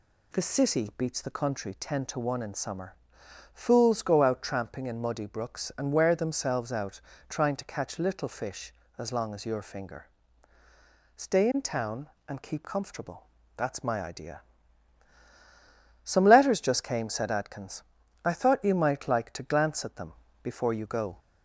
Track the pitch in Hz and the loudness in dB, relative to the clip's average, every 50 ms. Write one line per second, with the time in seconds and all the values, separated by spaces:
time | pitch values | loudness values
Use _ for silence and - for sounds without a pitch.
0 | _ _ _ _ _ _ - 190 175 - - - 269 - - 135 107 107 _ - | _ _ _ _ _ _ -4 -4 -2 0 2 2 2 4 2 -2 -2 -4 _ -4
1 | 131 123 - - - 135 _ - 151 143 139 - - 104 98 _ - - 151 135 | -4 -4 -4 -6 -8 -8 _ -2 -2 -2 -2 -4 -8 -10 -10 _ -8 -4 -4 -4
2 | 131 - - 131 117 120 127 123 117 104 98 - - 113 98 92 92 92 - _ | -4 -4 -6 -6 -4 -2 -4 -4 -4 -6 -8 -8 -6 -6 -8 -8 -10 -14 -16 _
3 | _ _ _ - - - - - - - _ - - - 240 240 240 233 220 - | _ _ _ -20 -20 -20 -20 -20 -20 -20 _ -8 2 6 6 8 8 6 4 2
4 | - - 170 151 143 131 - - - - 147 127 117 - - 139 131 127 113 117 | 2 4 4 6 6 4 4 0 -4 -4 -4 -4 -4 -4 -8 -8 -8 -6 -6 -4
5 | 117 117 113 113 104 101 - 110 113 - - - - - - - 139 143 143 156 | -4 -4 -4 -4 -6 -8 -6 -8 -8 -8 -8 -10 -10 -10 -6 -4 -4 2 4 4
6 | 160 165 170 165 165 160 156 - - 135 123 127 117 117 127 110 101 98 - - | 4 4 4 2 0 -2 -2 -2 -2 0 0 0 -2 -2 -4 -4 -4 -4 -8 -14
7 | _ - - - - _ - - 151 147 143 - - - - 151 135 - - - | _ -20 -20 -20 -18 _ -2 0 0 0 0 -4 -8 -8 -6 -6 -4 -4 -4 -2
8 | 165 190 180 - 160 127 - - - 101 95 - - - _ _ _ _ _ - | -2 -2 -2 -2 -8 -8 -6 -6 -8 -8 -8 -10 -16 -16 _ _ _ _ _ -10
9 | 117 113 127 120 113 107 104 101 - 113 110 107 98 - - 98 98 87 76 73 | -8 -4 -2 -2 -2 -2 -6 -8 -4 -4 -4 -4 -6 -10 -12 -12 -12 -10 -14 -16
10 | - _ _ _ _ _ _ _ _ _ _ _ _ _ _ _ _ _ _ _ | -18 _ _ _ _ _ _ _ _ _ _ _ _ _ _ _ _ _ _ _
11 | _ _ _ - - - - 190 202 233 262 277 - - - 139 113 107 110 127 | _ _ _ -16 -6 2 2 4 4 4 0 -2 -4 -4 -4 -4 -4 -4 -6 -8
12 | 151 - _ _ _ - 139 139 - - 160 147 - - - 196 196 - - - | -10 -14 _ _ _ -12 -10 -10 -8 -8 -8 -8 -8 -6 -6 -6 -6 -6 -12 -14
13 | - - 85 - _ _ _ _ _ _ _ - 120 123 - - - 123 113 104 | -12 -12 -14 -16 _ _ _ _ _ _ _ -6 -6 -6 -4 -6 -6 -4 -4 -4
14 | 90 85 85 - 78 82 73 - _ _ _ _ _ _ _ _ _ _ _ _ | -6 -8 -10 -12 -14 -14 -14 -16 _ _ _ _ _ _ _ _ _ _ _ _
15 | _ _ _ _ - - - - - - - - _ - _ _ _ _ _ _ | _ _ _ _ -20 -20 -20 -20 -20 -20 -20 -20 _ -20 _ _ _ _ _ _
16 | _ - - 190 190 196 226 262 277 285 220 - - 139 123 - - - 127 117 | _ 0 2 6 10 10 10 10 10 8 2 2 2 0 0 0 -2 -2 -2 -2
17 | 113 107 - - 113 101 113 104 101 - - 104 98 92 - - _ _ _ _ | -2 -4 -4 -4 -2 -2 -2 -2 -4 -6 -12 -14 -12 -12 -14 -16 _ _ _ _
18 | _ _ _ _ - 175 170 - - 254 269 - - 202 190 180 160 147 143 - | _ _ _ _ -4 -4 -2 2 4 4 4 4 2 2 2 4 4 2 2 0
19 | - - 127 117 113 - _ - 131 _ 151 151 156 156 151 - - 107 _ - | 0 0 0 0 0 -4 _ -12 -4 _ 2 2 2 2 0 -4 -8 -8 _ -10
20 | 92 80 - - _ _ _ _ _ 123 - - 123 120 113 110 107 104 - 117 | -12 -12 -12 -20 _ _ _ _ _ -10 -6 -2 0 0 0 0 -4 -4 -2 -2
21 | 110 95 87 - _ _ _ _ | -2 -4 -6 -12 _ _ _ _